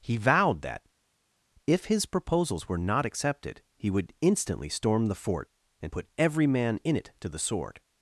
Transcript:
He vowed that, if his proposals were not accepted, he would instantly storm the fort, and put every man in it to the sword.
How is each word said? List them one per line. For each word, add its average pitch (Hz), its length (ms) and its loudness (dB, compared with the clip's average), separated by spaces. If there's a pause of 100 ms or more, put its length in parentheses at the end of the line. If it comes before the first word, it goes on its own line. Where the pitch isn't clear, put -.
He 117 160 -2
vowed 127 460 4
that, 64 180 -8 (840)
if 165 200 2
his 214 200 0
proposals 170 600 -2
were 90 100 0
not 107 280 0
accepted, - 560 -6 (140)
he 104 140 -2
would 95 300 0
instantly 151 480 0
storm 113 380 0
the 101 80 0
fort, 87 360 -4 (300)
and 82 140 -8
put - 160 -8 (100)
every 156 300 2
man 120 360 2
in 147 120 0
it - 160 -4 (100)
to 95 100 -6
the 76 80 -10
sword. 73 420 -6 (200)